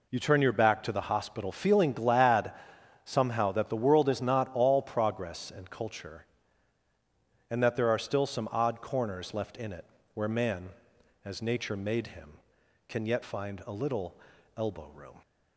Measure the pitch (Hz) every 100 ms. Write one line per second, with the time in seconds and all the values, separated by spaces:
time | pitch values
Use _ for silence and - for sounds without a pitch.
0 | _ 123 - 147 135 104 110 107 - 101
1 | 95 107 - - 98 - 190 208 160 110
2 | 117 120 127 113 92 - - - - _
3 | - - 127 113 101 98 104 110 127 151
4 | 139 120 123 131 127 123 127 139 135 123
5 | 107 101 87 82 - - 90 - 113 -
6 | 80 78 - _ _ _ _ _ _ _
7 | _ _ _ _ _ 120 123 120 117 110
8 | - 139 139 - 110 113 117 113 - 131
9 | 113 92 90 107 98 - 110 85 - _
10 | _ - 107 113 120 90 90 - _ _
11 | _ _ 101 92 113 120 - 101 101 117
12 | 104 90 76 78 _ _ _ _ _ 113
13 | 110 117 - 107 101 101 - 104 143 117
14 | 87 - - - _ - 110 87 76 73
15 | 67 62 _ _ _